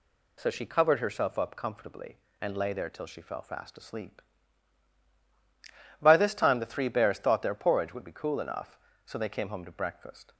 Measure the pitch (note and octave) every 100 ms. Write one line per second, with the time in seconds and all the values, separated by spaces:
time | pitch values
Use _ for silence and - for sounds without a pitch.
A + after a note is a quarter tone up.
0 | _ _ _ - A#2+ - A#2+ - D#3+ C3
1 | A2 - G2 - F2+ - A2+ G#2+ - -
2 | - - _ _ G2+ G2 G2+ F#2+ E2+ -
3 | D#2+ - - - - - - - - A2+
4 | F#2+ - _ _ _ _ _ _ _ _
5 | _ _ _ _ _ _ - - - -
6 | D3+ E3 G3+ - D#3 B2 A2+ - B2+ B2
7 | A2 G2 C3 A2 G#2 G2+ F3+ B2+ E2 -
8 | - - D3+ C3+ C#2+ - - - _ _
9 | - A#2+ G#2+ - G2+ G2+ F2 - F2+ -
10 | - - -